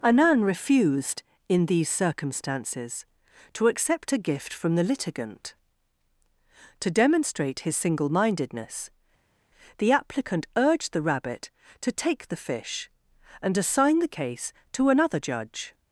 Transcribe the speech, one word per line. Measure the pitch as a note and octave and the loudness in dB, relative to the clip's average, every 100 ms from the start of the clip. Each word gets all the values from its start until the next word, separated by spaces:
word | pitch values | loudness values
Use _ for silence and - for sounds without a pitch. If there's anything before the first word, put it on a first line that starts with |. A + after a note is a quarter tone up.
Anan | B3 A#3+ E4 C#4 | 4 6 6 4
refused | G3+ F3+ - C4+ F3+ C#3 C3+ - _ _ - | 2 0 2 4 4 2 -2 -8 _ _ 0
in | F3+ E3+ | 2 4
these | E3+ D#3 | 2 2
circumstances | - F3+ - C#3+ - - C3+ - C3 A#2+ - - _ _ - - | 0 -2 -2 -6 -6 -4 -6 -6 -8 -8 -12 -16 _ _ -20 -18
to | - A3+ | 2 2
accept | A3+ - D#4+ - | 2 -2 -2 0
a | C4 | -2
gift | E3+ C#3 - | -2 -4 -6
from | - E3+ | -4 0
the | E3+ | 2
litigant. | F3+ C4+ - C#3+ A2+ G2 - _ _ _ _ _ _ _ _ _ _ _ - _ | 2 -2 -4 -8 -10 -10 -18 _ _ _ _ _ _ _ _ _ _ _ -20 _
To | F#3+ | -2
demonstrate | E3+ C4 E4+ D4 - C#3+ C3 | 4 4 4 0 -2 -4 -4
his | E3 | -4
single | - F3 D#3 D3 | -2 0 0 2
mindedness, | E3+ A3 E3+ C3 A#2+ A2+ - - _ _ _ _ _ _ _ - - | 2 2 0 -4 -6 -10 -12 -14 _ _ _ _ _ _ _ -20 -2
the | G#3+ | 2
applicant | C#4 - - - E3+ - - | 2 0 -6 -2 -4 -2 0
urged | C#4 D#4+ - | 2 2 -2
the | E3 | -4
Rabbit | D#3 C#3 B2+ A#2+ - _ _ - | -2 -2 -6 -10 -14 _ _ -8
to | - | -6
take | - D#4+ D4 - | -4 -4 -4 -6
the | F3 | -10
fish | - A#2+ - - - _ _ _ _ - | -6 -8 -6 -12 -12 _ _ _ _ -6
and | F#3+ F#3+ | -2 -2
assign | F3+ - C#4+ D#4+ | 0 2 4 4
the | E4+ - | 0 -4
case | B2+ A#2+ - _ _ | -8 -8 -12 _ _
to | - C4+ | 0 4
another | C4+ E4 D#3 | 4 2 0
judge. | - A#2+ A2 - - _ _ | -4 -6 -6 -12 -14 _ _